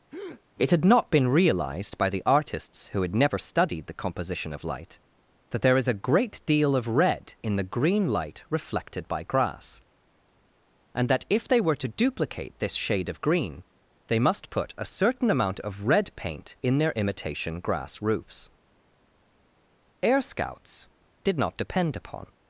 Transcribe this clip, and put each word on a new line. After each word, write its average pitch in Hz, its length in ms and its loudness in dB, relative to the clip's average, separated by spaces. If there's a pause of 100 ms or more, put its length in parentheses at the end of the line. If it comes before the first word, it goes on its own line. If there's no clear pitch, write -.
(580)
It 135 140 2
had 160 120 4
not 220 260 4
been 135 180 4
realized 98 720 2
by 98 120 2
the 92 160 -4
artists - 680 0
who 98 100 0
had 90 120 -2
never 120 240 2
studied 92 500 -2
the - 120 -12
composition 87 540 -4
of 73 100 -12
light, 73 360 -8 (500)
that 110 120 -2
there 127 140 6
is 127 120 2
a 107 120 -2
great 147 460 0
deal 147 280 4
of 120 140 0
red 127 540 2
in 107 140 0
the 98 140 -2
green 180 380 2
light 82 400 -2
reflected - 580 -4
by 80 160 -4
grass, - 600 -2 (1120)
and 123 160 0
that 131 180 2
if 214 180 0
they 240 140 4
were 160 160 2
to 117 160 -6
duplicate - 680 -2
this 104 160 -2
shade 92 360 -2
of 82 100 -10
green, 107 440 -2 (440)
they 113 120 2
must 156 280 0
put - 300 -4
a - 80 -6
certain 233 440 0
amount 107 300 0
of 101 260 -6
red 175 300 2
paint - 460 -10
in 127 160 2
their 156 140 2
imitation 85 680 -4
grass 80 400 -2
roofs. - 480 -2 (1500)
Air 262 200 4
scouts - 680 -6 (340)
did 185 160 2
not 98 200 0
depend 165 400 0
upon - 380 -12 (140)